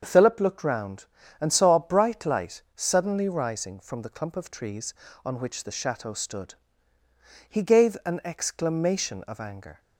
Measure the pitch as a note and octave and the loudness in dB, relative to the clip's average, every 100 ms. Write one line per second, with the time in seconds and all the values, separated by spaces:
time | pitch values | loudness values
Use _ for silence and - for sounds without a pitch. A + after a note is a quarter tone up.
0 | - F3+ G#3+ A3 G3 - D#3 A#2 G2+ F#2+ | 6 8 8 4 -2 -2 -4 -4 -6 -12
1 | - _ - _ D3+ - F#3 E3 E3 F#3 | -18 _ -20 _ -2 4 6 6 4 2
2 | A3+ A3 E3 A#2+ F2+ - _ - - F#3 | 2 -2 -2 -2 -4 -14 _ -8 0 0
3 | F#3+ G3+ G3 E3+ A#2+ A2 F#2+ F#2+ - A#2+ | 0 -2 -2 -2 -4 -6 -10 -14 -12 -10
4 | A2+ - D#3 F#3 - - A2 G#2 - - | -10 -8 -8 -8 -12 -10 -10 -8 -12 -16
5 | - - - B2+ B2 - - - C3+ A#2 | -20 -12 -10 -8 -8 -8 -10 -6 -6 -6
6 | A2+ G#2 - G#2 F#2 - _ _ _ _ | -10 -8 -8 -8 -12 -18 _ _ _ _
7 | _ _ _ - _ G#3+ F#3+ A3+ A#3 G3 | _ _ _ -20 _ -6 6 6 6 2
8 | - F3 E3+ E3 - - E3 E3 E3+ F#3+ | -6 -6 -8 -8 -8 -4 -2 0 0 0
9 | - F#2+ - A2 G#2+ G2 D#2+ D2+ _ | -4 -8 -12 -10 -10 -12 -16 -20 _